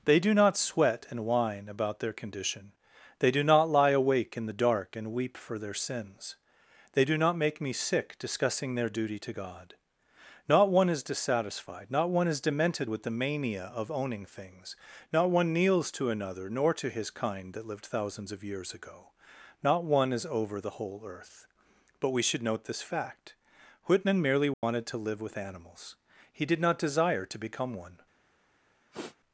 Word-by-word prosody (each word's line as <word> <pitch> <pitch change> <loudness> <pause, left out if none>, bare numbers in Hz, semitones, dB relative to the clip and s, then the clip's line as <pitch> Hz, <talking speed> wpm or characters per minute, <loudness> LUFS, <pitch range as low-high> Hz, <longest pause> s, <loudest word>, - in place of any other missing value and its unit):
They 150 +2 +8
do 210 +4 +3
not 205 -2 +6
sweat 135 -8 +2
and 115 -2 -7
whine 110 -4 0
about 105 0 -4
their 110 - -3
condition, 100 -2 -6 0.5
They 125 - +5
do 145 +2 +2
not 155 +1 +7
lie 140 -2 +6
awake 135 -3 +2
in 115 -2 -5
the 110 -2 -9
dark 115 -5 +2
and 110 0 -7
weep 125 +1 -4
for 115 -3 -8
their 105 -1 -8
sins, 110 -7 -6 0.6
They 135 - +5
do 155 +2 +2
not 165 +2 +3
make 150 -1 0
me 135 -4 -3
sick - - -1
discussing 130 -3 -2
their 120 -1 0
duty 110 -1 -4
to 120 - -9
God, 90 -4 -12 0.7
Not 205 - +7
one 185 0 +5
is 155 -6 -1
dissatisfied, 115 -5 -3
not 155 +5 +2
one 175 -1 +2
is 150 -3 -1
demented 155 -2 0
with 110 0 -5
the 120 - -3
mania 120 -6 -3
of 110 -2 -5
owning 120 -8 -4
things, 95 -1 -15 0.3
Not 170 +3 +4
one 175 -2 +3
kneels 180 -1 +3
to 130 -4 -2
another, 95 -2 -6
nor 150 +7 +2
to 130 - -4
his 110 -3 -5
kind 95 -5 -6
that 110 - -10
lived 105 -1 -10
thousands 105 -1 -5
of 105 0 -11
years 100 -3 -7
ago, - - -18 0.5
Not 150 +5 +3
one 140 -5 +3
is 115 - -3
over 105 -2 -3
the 105 -1 -8
whole 100 +2 -8
earth. 90 -1 -16 0.5
But 135 - +1
we 125 -2 +1
should 115 - +2
note 110 -1 -2
this - - -6
fact: - - -7 0.5
Whitman 190 +1 +4
merely 140 0 +3
wanted 115 -2 -2
to 120 - -5
live 110 0 -5
with 110 0 -8
animals 90 -3 -12 0.3
he 150 - -3
did 170 +1 +1
not 170 0 +4
desire 160 - +1
to 110 - -10
become 125 +3 -6
one. 90 -4 -14
120 Hz, 180 wpm, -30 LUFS, 105-150 Hz, 0.7 s, They